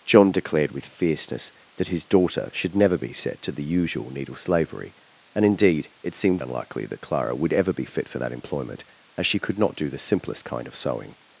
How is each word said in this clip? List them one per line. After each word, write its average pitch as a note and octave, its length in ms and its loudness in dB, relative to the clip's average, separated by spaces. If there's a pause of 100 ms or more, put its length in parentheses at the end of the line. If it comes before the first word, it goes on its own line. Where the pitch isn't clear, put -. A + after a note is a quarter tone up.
John G2+ 260 8
declared D#2 400 0
with C#2 140 -10
fierceness - 640 -2 (260)
that F2+ 120 -2
his F2 160 -4
daughter F2+ 480 4
should F2 220 -4
never G2 220 4
be B1 160 -6
set - 300 -4
to - 80 -4
the D2 120 -6
usual D#2 460 0
needle C2 260 -8
slavery, D#2 580 -2 (400)
and G#2 120 4
indeed F#2 440 6 (140)
it E2+ 120 -6
seemed F#2 260 0
unlikely B1 480 -6
that G1+ 160 -10
Clara A#1+ 340 -2
would D2+ 180 0
ever F#2+ 200 2
be C2 120 -4
fit - 220 -6
for - 120 -8
that B1 120 -4
employment, B1 520 -8 (340)
as F2+ 80 -4
she - 140 0
could - 180 -4
not G#2 180 2
do D2+ 140 -4
the C2 80 -8
simplest - 480 -2
kind A#1+ 220 -6
of - 80 -14
sewing. A1 400 -6 (240)